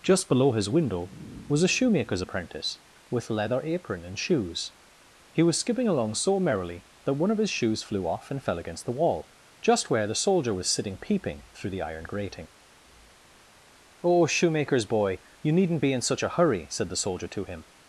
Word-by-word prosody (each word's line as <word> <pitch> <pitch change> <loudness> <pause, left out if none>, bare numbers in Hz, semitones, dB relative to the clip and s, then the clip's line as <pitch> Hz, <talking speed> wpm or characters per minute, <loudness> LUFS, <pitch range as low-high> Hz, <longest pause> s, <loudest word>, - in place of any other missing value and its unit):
Just 190 +2 +4
below 140 -2 +5
his 105 -3 0
window 105 - 0 0.4
was 145 +1 +2
a 185 - +6
shoemaker's 170 - +3
apprentice, 90 - -5 0.3
with 120 -1 -3
leather 110 +4 -1
apron 160 - -5
and 95 +3 -12
shoes; 90 -6 -1 0.6
he 160 - +4
was 165 -2 +5
skipping 245 +1 +1
along 115 - +1
so 195 - +2
merrily 90 - -2 0.2
that 135 - +1
one 175 +9 +2
of 220 - 0
his 215 -2 +2
shoes 115 - 0
flew 100 -4 -4
off - - -4
and 135 -2 -6
fell 85 - -2
against 85 -1 -10
the - - -3
wall, 160 +7 0 0.3
just 235 +1 +3
where 110 - +2
the 110 - -3
Soldier 175 - +2
was 90 -1 -2
sitting 100 -3 0
peeping 195 - -3
through 105 - -8
the 95 -1 -6
iron 80 -1 -7
grating. 100 +2 -8 1.5
'Oh, 175 -1 +6
shoemaker's 145 - +3
boy, 100 -3 0 0.2
you 155 - +1
needn't 170 -2 +3
be 140 -1 +2
in 125 - -1
such - - 0
a - - -2
hurry!' - - +3
said - - -3
the - - -7
Soldier 90 -1 -2
to 100 -2 -7
him. 90 -4 -12
125 Hz, 190 wpm, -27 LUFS, -, 1.5 s, a